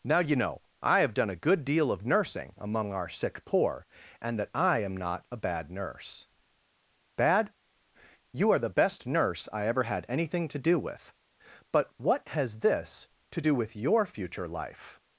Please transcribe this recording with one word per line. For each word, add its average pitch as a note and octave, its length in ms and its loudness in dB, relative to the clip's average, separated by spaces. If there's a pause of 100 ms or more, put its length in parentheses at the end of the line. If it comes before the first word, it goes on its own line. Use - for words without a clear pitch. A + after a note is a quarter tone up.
Now C#3+ 160 2
you D3+ 160 2
know G2 280 0 (180)
I F#3 200 4
have B2+ 120 2
done A2 160 2
a F#2 60 -4
good D#3 280 2
deal C#3+ 280 2
of F#2+ 120 -2
nursing A#2+ 540 -2
among G#2+ 340 -2
our F#2 160 -4
sick - 380 -6
poor, G#2 400 0 (340)
and A#2 200 -4
that G2+ 140 -4
I D#3 260 2
am F#2+ 180 -2
not F2+ 340 -4
a B2 60 -8
bad E2+ 320 -2
nurse.'' - 580 -8 (920)
Bad? F#3 360 2 (800)
you F3 180 2
are D#3+ 80 6
the A2+ 100 0
best D#3+ 360 2
nurse B2 480 0
I G#2 140 0
ever A#2+ 160 2
had G#2+ 240 -2
anything E3 400 -2
to - 120 -6
do D#3+ 200 2
with. - 340 -8 (580)
But D3 260 2
what C3 320 0
has A#2+ 300 -2
this - 500 0 (220)
to D#3 100 -4
do D3 140 4
with A2+ 220 0
your F3 300 2
future F2+ 420 -6
life D#2 520 -10 (180)